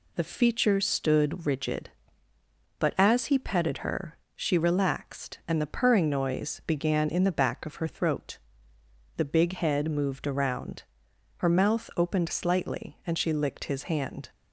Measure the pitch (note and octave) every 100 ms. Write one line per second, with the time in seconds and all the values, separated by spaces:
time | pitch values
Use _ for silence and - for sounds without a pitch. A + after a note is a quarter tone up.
0 | _ - D#3+ - A#3+ A3+ G#3+ G3 - -
1 | D#3+ D3+ D3 D#3+ D#3+ C3+ - - - _
2 | _ _ _ _ _ _ _ _ D3+ -
3 | G3+ B3 - C4+ - F#3 D#3 C#3 - -
4 | D3+ - _ - - E3+ E3+ F3+ F#3 C3+
5 | - - - - - D#3+ D3+ - B3 A3
6 | D#3 C#3 C3+ C3 D3 - - D3 D#3 D3+
7 | D3+ F3+ F#3+ D#3 B2+ - D#3 - D#3+ -
8 | E3+ C#3 - - _ - - - _ -
9 | - - C#3+ D#3+ E3+ F3+ E3 C#3+ D#3 D3
10 | C#3+ C3+ C#3+ C3+ C#3 B2+ - - - _
11 | _ _ _ _ E3+ F3 G3+ A3+ - -
12 | F3 F#3 E3+ - F3 F#3 - - - -
13 | - E3 E3+ D#3 C#3+ - - C3+ - D#3
14 | C3+ D3 - _ _